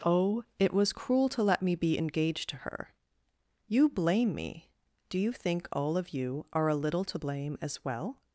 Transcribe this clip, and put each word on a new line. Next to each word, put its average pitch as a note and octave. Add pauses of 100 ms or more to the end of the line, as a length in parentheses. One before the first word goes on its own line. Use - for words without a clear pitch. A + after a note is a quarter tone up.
Oh, F#3+ (160)
it G3
was G3+
cruel C4
to A#3+
let G3+
me F3+
be E3
engaged D#3+
to C#3+
her! - (760)
You C#4
blame F#3+
me; D#2+ (380)
do F#3
you G#3+
think F3
all D3
of F3+
you C3
are D#3
a D3+
little D3+
to -
blame C#3+
as -
well?" C#3 (120)